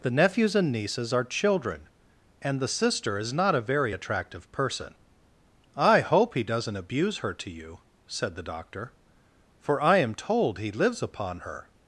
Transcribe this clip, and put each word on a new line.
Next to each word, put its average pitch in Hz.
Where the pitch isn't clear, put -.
"The 131
nephews 190
and 180
nieces 113
are 123
children, 120
and 139
the 135
sister 165
is 113
not 180
a 127
very 123
attractive 92
person." -
"I 175
hope 196
he 123
doesn't 117
abuse 131
her 101
to -
you," 82
said 98
the 90
Doctor; 90
"for 143
I 170
am 117
told 175
he 107
lives 190
upon 90
her." 76